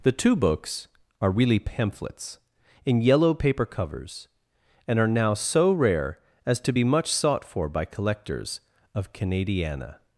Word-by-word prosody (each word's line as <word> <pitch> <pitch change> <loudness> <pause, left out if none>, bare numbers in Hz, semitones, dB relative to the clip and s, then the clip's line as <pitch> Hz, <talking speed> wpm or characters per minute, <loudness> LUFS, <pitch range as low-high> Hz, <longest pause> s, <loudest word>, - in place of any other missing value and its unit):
The 130 - +5
two 240 - +3
books 80 - -1 0.3
are 95 - +3
really 115 +2 +4
pamphlets 105 0 -6 0.5
in 125 -4 +3
yellow 145 +7 +6
paper 135 -5 0
covers, - - -8 0.6
and 120 -2 +1
are 110 0 +4
now 110 -2 +2
so 160 - +4
rare 165 -10 +1 0.3
as 125 -1 0
to 135 +1 0
be 125 -2 +2
much 160 +5 +2
sought - - +2
for 75 - -5
by 80 +1 -3
collectors 105 +2 -5 0.3
of 100 -1 -5
"Canadiana." 95 -9 -4
115 Hz, 145 wpm, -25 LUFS, 100-135 Hz, 0.6 s, yellow